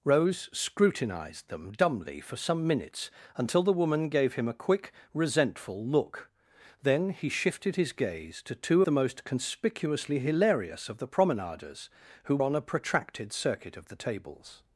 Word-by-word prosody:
Rose 160 +6 +4
scrutinized 100 - 0
them 90 +5 -11
dumbly 75 -8 0
for - - -10
some 165 -2 -1
minutes 155 -6 -1 0.2
until 125 +8 +3
the 200 +3 +4
woman 160 -4 +2
gave 140 -3 +3
him 120 -3 -1
a 115 - -3
quick, 190 - 0 0.2
resentful 145 - 0
look; 145 +4 0 0.5
then 145 +8 +3
he 155 -5 -4
shifted 190 +4 0
his 175 -8 +1
gaze 80 -5 -5
to - - -8
two 170 +3 +4
the 170 - +2
most 135 -2 +1
conspicuously 145 - -2
hilarious 165 +10 +2
of 115 -1 -10
the 130 - -6
promenaders 105 - 0 0.4
who 140 - +2
on 135 +2 +2
a 150 - +1
protracted - - -2
circuit - - -3
of - - -17
the - - -14
tables. - - -9
145 Hz, 155 wpm, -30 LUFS, 120-170 Hz, 0.5 s, Rose